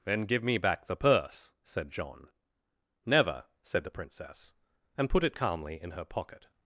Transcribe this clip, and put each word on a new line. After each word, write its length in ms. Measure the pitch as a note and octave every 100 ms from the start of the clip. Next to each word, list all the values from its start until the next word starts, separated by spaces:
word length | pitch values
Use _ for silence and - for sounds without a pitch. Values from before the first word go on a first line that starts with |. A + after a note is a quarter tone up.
'Then 220 | - G#2+
give 180 | G#2 A#2+
me 140 | A#2 A2+
back 300 | G2 E2+ -
the 80 |
purse,' 580 | F#2 C#3 A#2 C#2+ - - _
said 280 | - - D2
John. 380 | - D2 B1+ - _ _ _ _ _ _ _
'Never,' 400 | - D3+ F#2+ C2 - _
said 240 | - -
the 60 | -
Princess, 600 | - D2+ - C#2+ - - _ _ _ _ -
and 140 | C#3
put 140 | F#3
it 120 | E3+
calmly 460 | - A#2 E2+ D2+ D#2+
in 100 | E2+
her 140 | F2+
pocket. 420 | E2 - - B1 _ _